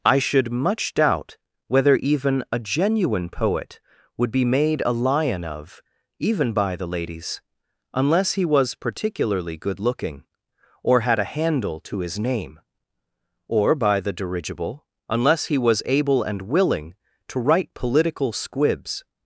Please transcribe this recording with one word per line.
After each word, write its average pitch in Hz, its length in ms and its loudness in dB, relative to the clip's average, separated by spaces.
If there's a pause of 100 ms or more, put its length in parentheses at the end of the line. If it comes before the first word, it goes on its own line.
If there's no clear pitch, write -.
I 123 140 4
should 131 340 0
much 143 440 -2
doubt 117 420 0 (300)
whether 135 300 4
even 135 540 0
a 120 60 -2
genuine 135 720 0
poet - 500 -2 (380)
would 120 140 0
be 127 140 2
made 143 380 2
a - 80 0
lion 123 520 0
of, 76 380 -10 (360)
even 160 360 0
by 98 220 0
the 87 120 -4
ladies, 85 540 -6 (520)
unless 151 400 0
he 190 120 0
was 143 300 2
particularly 104 840 -2
good 98 220 -4
looking 98 440 -4 (600)
or 123 180 4
had 113 180 2
a 101 140 -4
handle 135 480 -2
to - 180 -6
his 87 180 -4
name: 104 420 -4 (880)
or 113 280 4
by 104 240 2
the 98 120 -2
dirigible, 90 760 -6 (200)
unless 131 460 0
he 143 40 2
was 117 280 2
able 139 380 2
and 101 180 -4
willing 101 540 0 (320)
to - 120 -4
write 151 360 0
political 135 580 0
squibs. - 720 -2 (220)